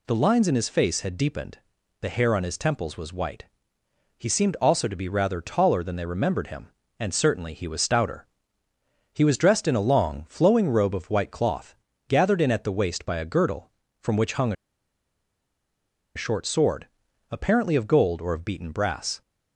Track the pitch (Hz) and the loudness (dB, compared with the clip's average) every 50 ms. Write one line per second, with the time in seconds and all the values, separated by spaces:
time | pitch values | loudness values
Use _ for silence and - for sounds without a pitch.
0 | _ - 120 110 131 190 233 240 214 180 139 117 110 - - 170 131 87 - - | _ -2 0 2 2 2 4 4 2 2 2 0 0 0 0 2 2 2 0 -4
1 | - 98 90 90 139 147 - - 65 50 - _ _ _ _ _ _ _ _ _ | -6 -6 -4 -2 -2 -2 -2 -6 -10 -10 -14 _ _ _ _ _ _ _ _ _
2 | - 95 - 117 123 117 110 95 90 90 85 - - 156 147 - 87 78 - - | -10 -6 -2 0 2 2 2 0 0 -4 -6 -2 -2 -2 -2 -2 -6 -8 -6 -10
3 | 82 76 90 90 87 76 58 - - _ _ _ _ _ _ _ _ _ _ _ | -12 -10 -6 -6 -6 -6 -6 -12 -20 _ _ _ _ _ _ _ _ _ _ _
4 | _ _ _ _ - 117 - - 202 202 - - 123 139 165 - - 110 98 85 | _ _ _ _ -6 -4 0 0 0 0 0 2 2 2 4 2 0 -4 -4 -4
5 | 95 90 98 101 98 98 95 85 - - - - 185 185 120 90 87 92 90 87 | -6 -2 0 0 0 0 -2 -6 -8 -4 0 2 4 4 4 2 -2 -4 -4 -4
6 | 87 85 87 92 123 180 185 - 78 - - 64 - - _ _ _ _ _ _ | -4 -4 -2 -2 -2 -2 -2 -2 -6 -6 -10 -14 -14 -18 _ _ _ _ _ _
7 | 117 98 90 - - 156 123 - 85 80 78 - 92 80 78 80 - - 120 117 | -6 -4 -2 2 2 2 0 0 -6 -10 -8 -8 -8 -6 -4 -4 -2 2 2 2
8 | 113 82 - - - _ _ _ _ _ _ _ _ _ _ _ _ _ _ _ | 2 0 -4 -12 -16 _ _ _ _ _ _ _ _ _ _ _ _ _ _ _
9 | _ _ _ - 151 151 131 - - 185 220 208 - 175 131 107 98 120 139 127 | _ _ _ 2 2 2 2 4 4 4 4 4 2 0 0 2 2 4 4 4
10 | 90 76 71 71 78 _ - - 151 190 233 233 208 156 117 110 101 98 98 92 | 2 0 -2 -8 -12 _ -2 4 4 4 6 4 2 2 2 2 2 2 0 -4
11 | - - 107 101 98 - - - 120 110 78 - - - _ _ _ _ _ _ | -4 0 0 0 0 -2 -4 -2 -2 -2 -2 -4 -10 -18 _ _ _ _ _ _
12 | _ _ 135 143 180 185 208 175 156 127 117 104 - 107 95 101 104 87 85 - | _ _ 2 2 4 4 2 2 2 2 2 0 -2 -4 -2 0 -2 -2 -2 -6
13 | - - 87 82 80 85 - 165 180 127 82 67 - _ _ _ _ _ _ _ | -6 -6 -6 -6 -6 -2 0 0 0 0 -2 -8 -12 _ _ _ _ _ _ _
14 | - - 107 104 113 - - - 131 117 95 _ _ _ _ _ _ _ _ _ | -4 -2 0 0 0 0 0 -2 -2 -2 -2 _ _ _ _ _ _ _ _ _
15 | _ _ _ _ _ _ _ _ _ _ _ _ _ _ _ _ _ _ _ _ | _ _ _ _ _ _ _ _ _ _ _ _ _ _ _ _ _ _ _ _
16 | _ _ _ - - - 113 95 - - - 160 151 110 76 71 - _ _ _ | _ _ _ -10 -4 -2 -2 -2 -2 -2 0 2 2 2 2 -2 -10 _ _ _
17 | _ _ _ _ _ _ 117 - - - 214 240 233 180 156 135 107 107 156 147 | _ _ _ _ _ _ -10 -6 0 2 2 2 2 2 0 0 2 4 4 4
18 | 110 87 87 82 85 87 85 80 85 - 95 85 90 80 78 104 104 95 78 - | 4 4 0 -4 -2 -4 -4 -2 -4 -6 -6 -6 -8 -8 -2 -2 -2 -2 -2 -4
19 | - - - - _ _ _ _ _ _ _ | -8 -8 -10 -10 _ _ _ _ _ _ _